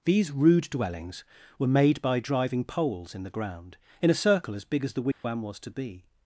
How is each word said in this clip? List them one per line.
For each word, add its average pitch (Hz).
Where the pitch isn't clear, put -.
These 180
rude 160
dwellings 87
were 135
made 139
by 127
driving 127
poles 113
in 104
the 92
ground, 90
in 170
a 165
circle 185
as 101
big 147
as 135
the 131
wigwam 117
was 104
to -
be. 113